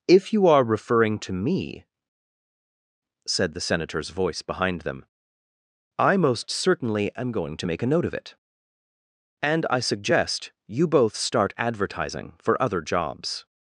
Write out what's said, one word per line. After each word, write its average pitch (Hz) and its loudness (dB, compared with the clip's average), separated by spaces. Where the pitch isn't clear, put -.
"If 190 6
you 202 4
are 143 8
referring 110 2
to - -8
me," 98 -4
said 87 -2
the 90 -10
Senator's 80 -4
voice 87 -4
behind 87 -4
them, 67 -8
"I 147 4
most 143 0
certainly 110 0
am 120 -6
going 82 -4
to - -6
make 87 -2
a 120 -2
note 151 2
of 90 -4
it. - -10
And 156 0
I 127 0
suggest 104 -2
you 131 -2
both 139 4
start - 0
advertising 90 -4
for - 0
other 101 0
jobs." - -4